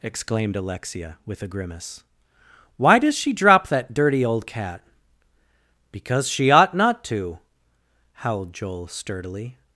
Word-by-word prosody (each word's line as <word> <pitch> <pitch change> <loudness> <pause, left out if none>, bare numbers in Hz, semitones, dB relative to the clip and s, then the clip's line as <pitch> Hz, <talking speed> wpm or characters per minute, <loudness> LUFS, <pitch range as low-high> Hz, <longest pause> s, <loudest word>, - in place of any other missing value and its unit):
exclaimed 110 -2 -5
Alexia, 90 -3 -9
with 105 -2 -11
a - - -8
grimace. 90 -3 -12 0.7
"Why 225 +4 +7
does 300 +1 +1
she 290 -2 -2
drop 195 -3 +6
that 130 -4 -3
dirty 140 -2 +1
old 115 -2 -3
cat?" 100 -7 -10 1.1
"Because 130 +6 -3
she 135 0 +1
ought 180 +5 +8
not 230 +5 +1
to," 90 -7 -7 0.7
howled 100 -6 -7
Joel 90 -3 -10
sturdily. 100 +6 -11
115 Hz, 130 wpm, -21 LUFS, 95-145 Hz, 1.1 s, ought